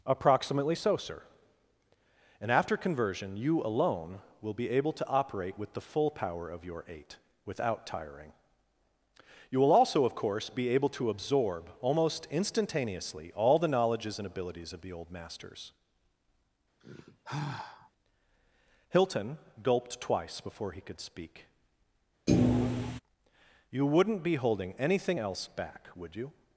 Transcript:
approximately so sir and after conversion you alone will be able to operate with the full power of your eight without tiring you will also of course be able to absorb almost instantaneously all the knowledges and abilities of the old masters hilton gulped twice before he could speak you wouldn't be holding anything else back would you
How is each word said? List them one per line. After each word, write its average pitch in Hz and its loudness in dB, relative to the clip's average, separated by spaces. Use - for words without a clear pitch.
approximately 139 4
so 190 2
sir - -10
and 104 -2
after 147 4
conversion 104 -2
you 143 0
alone 107 -2
will 107 -6
be 120 -4
able 143 2
to - -6
operate 107 -2
with 104 -8
the 104 -6
full 151 0
power 85 -6
of 82 -10
your 85 -10
eight 78 -16
without 107 -4
tiring 76 -10
you 131 0
will 139 6
also 190 6
of 113 0
course 107 -2
be 123 -2
able 127 4
to 123 -2
absorb 101 -2
almost 156 0
instantaneously 131 -4
all 127 6
the 170 2
knowledges 117 2
and 101 -6
abilities 87 -8
of 87 -12
the 92 -10
old 85 -12
masters - -14
hilton 156 2
gulped 120 0
twice 87 -4
before 98 -8
he 92 -12
could - -14
speak - -14
you 135 0
wouldn't 175 4
be 170 2
holding 107 0
anything 175 0
else 101 -4
back - -10
would 85 -12
you 127 -8